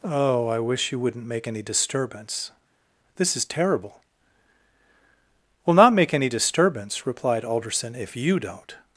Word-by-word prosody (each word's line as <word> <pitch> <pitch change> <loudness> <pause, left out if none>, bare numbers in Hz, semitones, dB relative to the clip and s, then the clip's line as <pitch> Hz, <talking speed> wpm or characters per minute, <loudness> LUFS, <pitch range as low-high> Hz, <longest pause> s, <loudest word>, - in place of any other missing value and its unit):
Oh, 135 -5 0
I 115 0 -1
wish 125 +2 -1
you 130 - -5
wouldn't 120 -1 -4
make 115 0 -7
any 110 -2 -7
disturbance. 110 -1 -2 0.7
This 185 -5 +1
is 125 - +1
terrible." 175 +5 -2 1.6
"We'll 170 -2 +4
not 230 +6 +10
make 175 -7 +3
any 135 -3 +2
disturbance," 120 - 0
replied 120 -2 -2
Alderson, 115 +1 -3
"if 125 - -11
you 175 +9 +1
don't. - - -13
125 Hz, 140 wpm, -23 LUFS, 115-155 Hz, 1.6 s, not